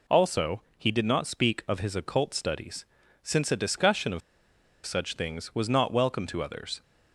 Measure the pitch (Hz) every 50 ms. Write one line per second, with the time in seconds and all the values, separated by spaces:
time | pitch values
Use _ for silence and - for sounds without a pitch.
0 | _ _ 131 165 185 - - 98 80 78 92 110 _ _ _ _ - 113 107 117
1 | 107 107 127 - - - - _ 127 117 107 - - - 107 90 101 104 95 95
2 | 82 - - 131 143 - - - - 90 78 - 80 87 - - - _ _ _
3 | _ _ _ _ _ - - 156 147 - 139 98 101 101 - - - 190 214 -
4 | - 120 92 82 _ _ _ _ _ _ _ _ _ _ _ _ - - - 92
5 | 87 - - - 90 82 80 82 - - _ 117 110 110 127 135 120 - - 120
6 | 127 131 - - 92 - - 85 73 69 - - - - - - _ _ _ _
7 | _ _